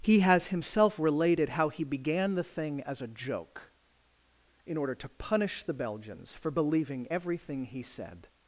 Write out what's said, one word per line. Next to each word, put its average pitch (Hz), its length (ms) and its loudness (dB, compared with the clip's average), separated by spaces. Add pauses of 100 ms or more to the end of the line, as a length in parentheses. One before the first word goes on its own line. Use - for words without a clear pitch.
He 214 200 8
has 185 260 6
himself 202 520 2
related 160 500 4
how 156 200 2
he 156 140 -6
began 151 520 0
the 175 80 0
thing 147 380 -6
as 139 200 -8
a 123 60 -6
joke 113 640 -8 (960)
in 165 120 -6
order 135 180 -2
to - 140 -12
punish - 540 -2
the 165 100 -4
Belgians 110 600 -8
for - 140 -4
believing 147 600 0
everything 170 560 -4
he 120 180 -10
said. 87 460 -12 (180)